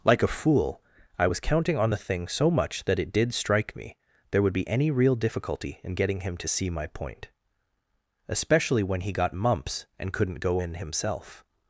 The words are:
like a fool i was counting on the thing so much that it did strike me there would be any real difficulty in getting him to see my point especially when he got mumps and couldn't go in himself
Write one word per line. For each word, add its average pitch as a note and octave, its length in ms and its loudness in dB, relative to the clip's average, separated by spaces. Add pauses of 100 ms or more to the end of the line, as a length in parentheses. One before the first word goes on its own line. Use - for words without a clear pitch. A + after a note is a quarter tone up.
like A#2+ 200 6
a - 40 4
fool A2 540 0 (380)
i F2 80 4
was F2+ 140 2
counting D#3+ 360 0
on A2 160 2
the G2+ 80 0
thing F2 300 -4
so D#3 220 2
much A2+ 360 0
that F#2+ 140 2
it E2 120 -4
did A#2 220 2
strike - 420 0
me - 220 -14 (340)
there G2+ 100 4
would F#2+ 120 4
be F#2+ 140 0
any C#3+ 240 2
real B2+ 240 4
difficulty G2 680 -4
in F#2 100 -6
getting G2 260 0
him F2 180 -6
to - 100 -8
see - 240 -2
my D#2 180 -4
point - 400 -10 (1000)
especially A#2+ 560 2
when F#2 180 -2
he G2 100 -4
got F2+ 220 0
mumps G2 520 -2 (140)
and - 120 -6
couldn't F#2 280 -2
go F2+ 200 0
in E2+ 160 -6
himself - 680 -8 (260)